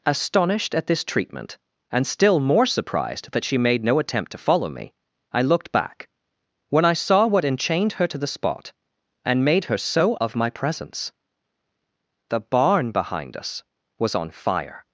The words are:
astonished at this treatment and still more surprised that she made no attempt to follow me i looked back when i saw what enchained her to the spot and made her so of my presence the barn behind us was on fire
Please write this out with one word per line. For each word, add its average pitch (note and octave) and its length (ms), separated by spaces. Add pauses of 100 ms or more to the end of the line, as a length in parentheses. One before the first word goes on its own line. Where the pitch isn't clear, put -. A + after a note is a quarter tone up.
astonished F3+ 680
at - 140
this E3 160
treatment - 560 (320)
and B2 160
still F#3+ 320
more C#3+ 260
surprised C#2 680
that A#2 100
she C3 160
made A#2+ 240
no A#2+ 160
attempt A#2 320
to G2 60
follow D3+ 300
me B1+ 260 (380)
i A#2+ 120
looked D#3 280
back - 380 (600)
when D#3 160
i E3+ 80
saw G3 340
what G3 180
enchained E3 480
her F3+ 140
to D3 100
the C#3 100
spot - 440 (520)
and B2+ 220
made E3 200
her A2 120
so F#3 420
of A2+ 160
my A#2 120
presence - 640 (1160)
the A#2 120
barn B2+ 520
behind E2 440
us - 280 (340)
was A2+ 160
on E2 160
fire E2 540 (100)